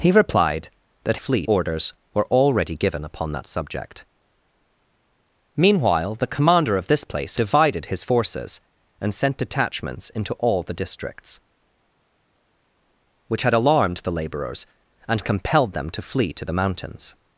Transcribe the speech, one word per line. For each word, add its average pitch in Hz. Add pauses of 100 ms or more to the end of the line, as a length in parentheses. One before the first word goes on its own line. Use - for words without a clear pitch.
He 180
replied, 85 (340)
that 113
flee 107
orders 82 (200)
were 104
already 117
given 76
upon 76
that 67
subject. - (1500)
Meanwhile, 110
the -
commander 147
of 90
this 147
place -
divided 123
his -
forces - (420)
and 104
sent 139
detachments -
into 110
all 104
the 87
districts, - (1900)
which 113
had 120
alarmed 117
the -
laborers 76 (400)
and 113
compelled 113
them 76
to -
flee 110
to -
the 85
mountains. - (220)